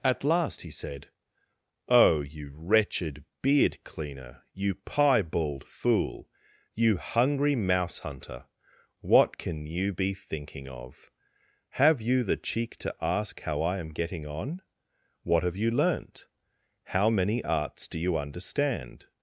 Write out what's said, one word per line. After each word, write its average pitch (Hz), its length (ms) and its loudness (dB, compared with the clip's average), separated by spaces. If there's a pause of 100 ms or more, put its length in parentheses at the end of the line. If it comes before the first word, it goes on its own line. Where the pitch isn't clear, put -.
At 127 200 0
last 156 380 0
he 80 100 -8
said: 71 380 -8 (760)
'Oh, 101 340 6
you 73 340 -8
wretched 82 680 0 (200)
beard 131 400 2
cleaner, 67 680 -8
you 98 220 -2
piebald 90 880 0
fool, 73 640 0 (460)
you 110 240 4
hungry 139 580 0
mouse 92 440 0
hunter, 67 460 -8 (540)
what 110 400 4
can 78 300 -4
you 92 260 -2
be 95 200 0
thinking 73 560 -8
of? 64 420 -12 (600)
Have 143 300 2
you 123 220 2
the 90 140 2
cheek - 400 -4
to - 240 -4
ask 92 400 -2
how 76 200 -2
I 90 180 0
am 80 140 -6
getting 82 320 -4
on? 92 360 -4 (600)
What 85 200 4
have 90 140 0
you 113 140 0
learnt? 131 560 -2 (580)
How 98 240 2
many 107 340 2
arts 76 460 -4
do 82 100 -6
you 85 180 2
understand? 73 920 -4 (140)